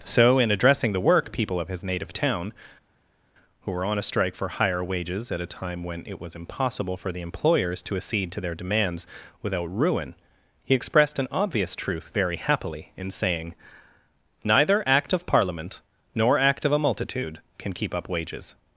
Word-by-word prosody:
So 125 +2 +6
in 120 -4 +4
addressing 120 +1 +5
the 95 - 0
work - - +4
people 90 -1 -2
of 85 - -4
his 90 -2 -7
native 95 0 -4
town, - - -1 1.1
who - - -5
were 90 +1 -2
on 105 0 -1
a - - 0
strike - - +1
for - - -4
higher 90 -2 0
wages 90 +4 -4
at 85 - -3
a - - -4
time 90 0 -7
when 85 -1 -7
it - - -9
was 85 0 -11
impossible 95 +1 -2
for 95 -1 -5
the 90 0 -8
employers 90 - +1
to 100 - -4
accede 95 -2 -1
to 105 - -5
their 85 -3 -4
demands 90 -2 0 0.4
without 95 -4 -2
ruin, 95 - -1 0.5
he 135 - +3
expressed 150 +2 +4
an 130 - -1
obvious 115 - 0
truth 90 -5 -5
very 90 -5 +1
happily - - -2
in 95 0 -7
saying: 85 -3 0 0.9
"Neither 150 - +5
act 140 +6 +4
of 180 -1 -1
parliament 85 -4 0 0.3
nor 115 +2 +4
act 140 +2 +3
of 145 - +3
a 150 - +5
multitude 130 - -2 0.2
can - - -6
keep - - -5
up - - -4
wages." 85 -2 -5
95 Hz, 180 wpm, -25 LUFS, 90-125 Hz, 1.1 s, So